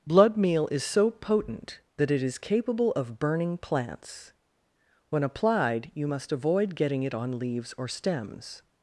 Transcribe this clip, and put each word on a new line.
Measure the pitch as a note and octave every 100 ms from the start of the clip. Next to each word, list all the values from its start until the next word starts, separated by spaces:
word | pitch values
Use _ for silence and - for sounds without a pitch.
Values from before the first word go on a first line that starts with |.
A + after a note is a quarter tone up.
| D3+
Blood | F3 A3
meal | A3 F#3+ D#3+ D3+
is | C#3+
so | - G#3 A3
potent | A3+ - G#3+ - - - - _ -
that | C#3+
it | C#3+
is | C3 -
capable | - G#3+ A#3 A#3 A#3
of | - A#2 A2
burning | D3+ E3 E3+ F3
plants; | - D3 A#2+ D2 - - - _ _ _ _ _ _ _ _
when | D3+
applied | C#3 - A3 A3+ B2+ A#2 A#2
you | D3+
must | D3 C#3 -
avoid | C#3+ D3 F#3 G#3
getting | D#3 D3 C3+
it | C3+
on | A2+ B2 B2
leaves | B2 A#2+ A#2 -
or | B2+
stems. | - - D3+ G#2+ - - - _ _